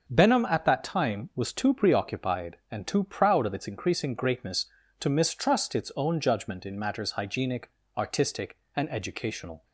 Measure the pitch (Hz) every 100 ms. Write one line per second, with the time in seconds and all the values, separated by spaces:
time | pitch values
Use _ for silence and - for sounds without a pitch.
0 | _ 123 202 247 226 160 - 131 - 190
1 | 139 101 113 - 117 - 269 262 196 117
2 | - 98 95 90 87 - _ 110 - 202
3 | 196 - 196 180 107 95 - 101 180 175
4 | 143 117 127 123 95 - - _ _ _
5 | 147 143 165 - - 262 - 117 - -
6 | 147 165 135 107 - 92 98 98 104 104
7 | 101 - 101 127 127 123 - _ _ -
8 | 107 - 139 - 98 - _ - 156 117
9 | 95 - 113 - 85 78 _